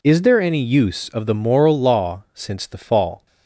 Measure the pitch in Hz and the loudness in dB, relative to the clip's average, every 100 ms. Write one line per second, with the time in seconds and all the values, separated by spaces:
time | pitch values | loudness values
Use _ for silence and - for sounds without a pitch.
0 | 143 165 220 240 180 156 120 139 107 - | 2 2 4 2 0 -2 0 2 2 -2
1 | - 117 110 107 110 131 156 147 127 117 | -8 -6 -4 -2 0 2 2 2 2 0
2 | 87 95 _ - - 98 - - - 110 | -2 -8 _ -18 -10 -10 -10 -16 -2 0
3 | 87 87 _ _ | 0 -8 _ _